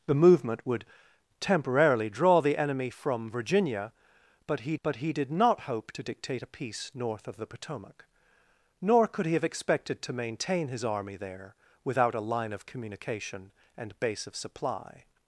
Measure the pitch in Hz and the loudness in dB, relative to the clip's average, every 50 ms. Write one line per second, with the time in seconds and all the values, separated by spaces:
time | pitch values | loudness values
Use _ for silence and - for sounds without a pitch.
0 | _ - 143 143 165 180 180 147 127 120 113 - _ 127 120 110 - _ - - | _ 0 4 8 10 10 10 8 4 -4 -4 -4 _ -2 -2 -2 -4 _ -20 -20
1 | _ _ _ _ _ _ _ _ - - 196 165 131 135 123 139 160 151 127 110 | _ _ _ _ _ _ _ _ 0 2 2 2 2 0 4 4 6 6 6 4
2 | 107 110 98 113 165 185 180 165 139 143 143 - 147 143 139 131 127 123 - - | 0 -4 -2 2 6 6 6 6 6 4 0 2 0 -2 -2 -2 -4 -6 -8 -6
3 | - 151 127 113 113 110 101 120 113 107 170 202 202 147 113 101 101 113 _ _ | -4 -2 -2 -2 -4 -6 -6 -6 -2 2 2 2 2 2 -2 -4 -6 -8 _ _
4 | _ _ _ _ _ _ _ _ _ - 151 123 110 143 160 143 - 156 135 110 | _ _ _ _ _ _ _ _ _ -6 -6 -4 -2 -6 -6 -2 -2 -4 -4 -2
5 | 135 160 143 151 143 131 156 175 226 240 - - - - 123 110 - - - - | -4 -4 -2 -2 -4 -2 2 2 4 4 4 0 -2 -6 -6 -6 -6 -10 -14 -10
6 | 107 - 113 _ - - 135 120 123 _ - - 156 113 104 - - - _ 127 | -10 -10 -10 _ -8 -8 -8 -8 -8 _ -12 -12 -10 -10 -10 -10 -12 -12 _ -6
7 | 123 117 110 101 - - 101 101 110 - - - - - 156 117 95 - - - | -4 -4 -4 -6 -8 -14 -10 -10 -12 -12 -12 -16 -12 -10 -10 -10 -12 -14 -20 -20
8 | - _ _ _ _ _ _ _ _ _ _ _ _ _ _ _ 185 196 233 233 | -20 _ _ _ _ _ _ _ _ _ _ _ _ _ _ _ 2 6 6 6
9 | 220 - - - 180 160 165 156 151 160 - - - - 160 143 _ - 131 - | 6 4 0 -2 0 2 2 2 0 -2 -4 -6 0 0 0 0 _ -6 -6 -6
10 | - - 131 120 120 113 113 - - - 190 175 160 127 131 113 113 113 107 104 | -6 -8 -6 -6 -6 -6 -6 -6 -4 -2 -2 -2 -2 -4 -6 -4 -2 -2 -2 -2
11 | 101 101 98 92 101 95 92 95 95 98 _ _ _ _ _ _ _ 135 120 131 | -4 -8 -10 -10 -10 -10 -10 -12 -14 -18 _ _ _ _ _ _ _ -2 2 4
12 | 123 120 110 113 107 110 117 117 113 107 104 98 - - - 131 117 107 101 - | 2 2 2 -2 -2 -2 -2 -2 -2 -4 -6 -10 -10 -12 -12 -10 -10 -10 -12 -10
13 | - - 117 104 - - - 98 95 98 _ _ _ _ _ - 120 107 - _ | -8 -8 -6 -6 -8 -10 -12 -12 -14 -18 _ _ _ _ _ -12 -12 -12 -6 _
14 | 131 117 104 - - 104 - - - - _ - 156 131 110 95 - - - - | -2 -2 -2 -4 -10 -12 -12 -12 -12 -12 _ -6 -6 -4 -4 -6 -10 -14 -20 -20
15 | _ _ _ _ _ | _ _ _ _ _